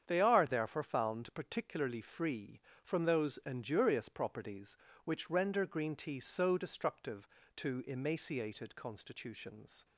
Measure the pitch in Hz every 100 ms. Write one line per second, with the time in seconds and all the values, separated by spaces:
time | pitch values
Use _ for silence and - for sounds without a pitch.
0 | - 175 214 226 143 123 110 156 143 131
1 | 110 110 113 - - - - 165 135 113
2 | - - 165 117 101 - - - - 180
3 | 165 165 151 - 147 127 110 165 247 127
4 | - - 117 - 107 98 101 - - -
5 | - 160 - 175 190 202 185 165 156 151
6 | - 135 - - 185 180 180 - 156 -
7 | - 101 - - - - 147 127 135 131
8 | 143 160 - 135 107 101 113 - 123 107
9 | - - 123 107 - 107 107 - -